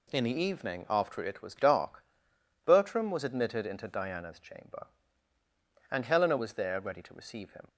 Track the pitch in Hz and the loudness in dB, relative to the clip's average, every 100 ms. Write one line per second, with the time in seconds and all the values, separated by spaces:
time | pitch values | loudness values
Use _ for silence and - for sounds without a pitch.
0 | _ 143 117 135 190 175 104 90 90 104 | _ -2 0 0 -2 -2 -6 -6 0 0
1 | 101 - 90 - 90 - 139 127 73 - | 0 -4 -6 -6 -14 4 6 6 0 -10
2 | _ _ _ _ _ _ - 185 196 233 | _ _ _ _ _ _ 6 6 6 -2
3 | 220 170 131 127 113 113 101 98 104 101 | -2 -2 -2 -2 -2 -2 -6 -8 -6 -6
4 | 95 87 85 78 - - - - - _ | -4 -6 -8 -14 -16 -18 -14 -14 -14 _
5 | _ _ _ _ _ _ _ _ _ 135 | _ _ _ _ _ _ _ _ _ -6
6 | 117 165 175 139 113 - 92 95 98 90 | 2 4 4 2 0 -2 -2 -2 -4 -8
7 | - - - 113 92 87 82 | -14 -16 -12 -12 -12 -14 -20